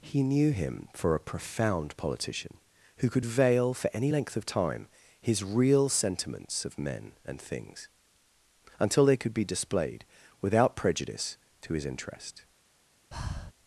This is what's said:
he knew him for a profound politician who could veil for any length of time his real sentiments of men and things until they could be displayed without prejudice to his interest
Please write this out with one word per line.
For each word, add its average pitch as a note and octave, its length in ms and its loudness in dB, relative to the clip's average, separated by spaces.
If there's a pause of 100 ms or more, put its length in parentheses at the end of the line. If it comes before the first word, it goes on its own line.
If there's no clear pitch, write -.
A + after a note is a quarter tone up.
he C#3 220 0
knew C#3+ 280 4
him D2+ 440 -2
for E2+ 200 2
a D#2 60 2
profound G2 760 -2
politician - 600 -6 (400)
who B2 120 2
could B2 160 0
veil B2 500 4
for - 180 -2
any C3+ 200 0
length D3+ 260 -2
of G#2+ 100 -2
time C2+ 420 -2 (340)
his G#2 220 0
real B2+ 460 4
sentiments F2 760 -4
of - 120 -8
men A#1 360 -6 (120)
and C2 160 -12
things G#1 460 -12 (880)
until A#2+ 280 4
they C3+ 120 6
could A2+ 160 -4
be A2 120 2
displayed D#2+ 600 -2 (360)
without A2 340 4
prejudice - 600 -2 (240)
to - 120 -6
his D2+ 120 -2
interest - 600 -10 (1200)